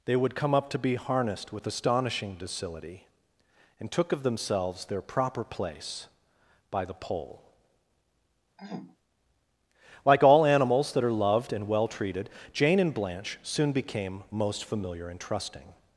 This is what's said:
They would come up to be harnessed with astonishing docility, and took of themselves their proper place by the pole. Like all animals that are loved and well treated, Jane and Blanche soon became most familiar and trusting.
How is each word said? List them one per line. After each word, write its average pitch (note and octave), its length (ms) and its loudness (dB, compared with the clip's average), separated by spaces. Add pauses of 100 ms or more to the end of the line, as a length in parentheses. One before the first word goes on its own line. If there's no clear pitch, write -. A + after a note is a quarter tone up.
They B2 100 0
would B2+ 200 0
come C#3+ 200 0
up C#3 160 0
to C3+ 80 -4
be B2+ 160 0
harnessed A#2+ 580 -4
with G#2+ 140 -8
astonishing A#2 680 -2
docility, E2+ 720 -10 (720)
and G#2+ 120 -10
took - 200 0
of D3 120 -2
themselves G2+ 600 -2
their G2 160 -4
proper B2+ 420 -4
place - 640 -10 (640)
by F#2+ 140 -2
the F2+ 80 -12
pole. - 500 -10 (2500)
Like C#3 180 8
all D3+ 220 10
animals C#3 480 4
that B2 120 2
are A#2+ 80 2
loved G#2+ 400 2
and G2+ 160 -4
well G#2+ 200 2
treated, G2 400 -6 (240)
Jane E3 280 4
and E3+ 120 0
Blanche G2 500 -6
soon D3 300 0
became G2+ 580 -4
most G#2 340 -2
familiar F2+ 440 -6
and F2 120 -12
trusting. - 540 -8 (220)